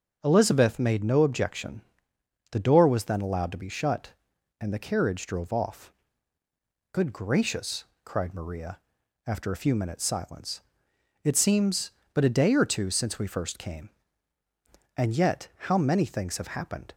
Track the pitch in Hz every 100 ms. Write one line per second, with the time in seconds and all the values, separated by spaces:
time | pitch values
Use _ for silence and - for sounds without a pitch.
0 | _ _ 147 180 220 135 117 - 123 110
1 | 107 135 151 117 98 - - 110 _ _
2 | _ _ _ _ _ 113 123 156 165 120
3 | - 104 98 92 85 87 95 - 151 123
4 | - _ _ _ _ _ 107 104 - 214
5 | 135 92 - 92 85 117 - - - _
6 | _ _ _ _ _ _ _ _ _ -
7 | 170 - 95 151 226 - - - - _
8 | - 107 90 92 82 85 82 92 _ _
9 | _ _ - 107 101 92 143 117 90 -
10 | - 95 - - - - _ _ _ _
11 | _ _ 151 139 - 208 202 185 - _
12 | _ - 139 120 160 285 - - 95 -
13 | 117 - 101 98 85 - 95 80 107 _
14 | _ _ _ _ _ _ _ _ _ -
15 | 120 120 180 - - _ - 190 135 185
16 | 151 - 90 - 101 123 - 82 -